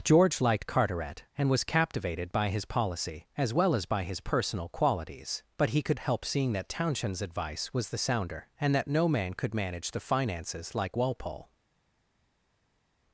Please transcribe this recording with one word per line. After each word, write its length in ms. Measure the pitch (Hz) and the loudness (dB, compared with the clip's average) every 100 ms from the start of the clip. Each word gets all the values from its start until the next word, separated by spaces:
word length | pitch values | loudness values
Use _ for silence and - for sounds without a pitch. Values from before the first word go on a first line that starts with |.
George 380 | - 156 185 - | 8 8 8 4
liked 260 | 123 110 - | 2 2 2
Carteret 560 | 135 107 87 73 - - - | 2 2 0 -4 -10 -12 0
and 120 | 139 | 2
was 140 | 131 | 2
captivated 680 | - 165 165 - 90 82 87 | 2 0 0 -2 -4 -4 -2
by 180 | - 104 | 0 2
his 160 | 101 | 0
policy, 640 | - 123 104 85 - 78 - - | -2 -2 -2 -2 -6 -8 -12 -4
as 160 | 127 | 0
well 220 | 123 185 | 2 2
as 100 | 120 | 2
by 180 | 87 104 | 0 -2
his 180 | 90 92 | -2 -6
personal 480 | - 139 - 101 85 | -2 0 0 -4 -6
qualities, 720 | - 147 95 78 131 - - _ - | 0 2 2 -4 -12 -10 -10 _ -2
but 140 | 139 | 2
he 100 | 139 | 2
could 180 | - 139 | 2 0
help 260 | - 120 | 0 -2
seeing 280 | - 143 131 | 0 0 2
that 160 | 101 92 | 0 -4
Townshend's 540 | - 165 135 110 90 | -2 -2 0 -2 -2
advice 500 | 98 90 80 76 - | -4 -4 -6 -6 -4
was 160 | 127 110 | -4 -2
the 100 | - | -4
sounder, 500 | - 120 90 - - _ | 0 0 0 -6 -12 _
and 140 | 147 | 2
that 120 | 139 - | 2 2
no 220 | 147 170 | 2 2
man 260 | 131 92 | 2 0
could 200 | - 120 | -2 -2
manage 360 | 110 92 87 - | -2 -2 -4 -6
the 100 | 107 | -8
finances 760 | - 131 127 85 80 87 82 | -2 0 0 -4 -8 -10 -6
like 240 | 110 95 113 | -4 -2 0
Walpole. 540 | 127 123 85 - - _ _ _ _ _ _ _ _ _ _ _ _ _ _ _ _ | -2 -2 -8 -10 -14 _ _ _ _ _ _ _ _ _ _ _ _ _ _ _ _